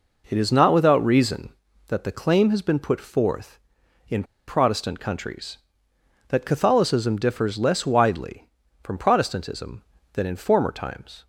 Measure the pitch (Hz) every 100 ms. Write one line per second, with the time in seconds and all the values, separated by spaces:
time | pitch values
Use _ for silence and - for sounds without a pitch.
0 | _ _ _ 107 104 131 165 165 156 135
1 | 117 127 117 - - _ _ _ _ 110
2 | - - - 180 214 208 185 147 - 127
3 | - - 107 - - _ _ _ _ _
4 | _ 110 98 _ - 156 127 107 - 85
5 | - 98 - - - - _ _ _ _
6 | _ _ _ 131 - 143 202 247 185 127
7 | 113 107 123 - 110 104 123 180 135 120
8 | 117 85 58 - _ _ _ _ - 95
9 | - 233 - 95 - - 73 113 _ _
10 | _ - 90 90 - 214 107 - 67 -
11 | - -